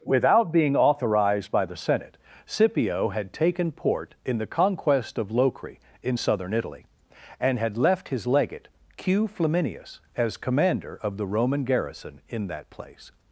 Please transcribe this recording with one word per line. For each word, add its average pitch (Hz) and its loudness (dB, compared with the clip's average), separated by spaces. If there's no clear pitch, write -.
Without 151 4
being 151 4
authorized 107 2
by 101 2
the 87 -10
Senate, - -2
Scipio 110 2
had 98 -4
taken 175 0
port 85 -2
in 120 -2
the 107 -4
conquest 151 0
of 101 -4
Locri, 123 0
in 123 -2
Southern 98 -2
Italy, 87 -4
and 127 0
had 110 -2
left 175 0
his 117 -4
legate, 123 0
Q. 202 0
Flaminius, 156 -4
as 117 -2
commander 127 -2
of 98 -4
the 104 -2
Roman 127 0
garrison 80 -4
in 107 -4
that 76 -10
place. - -18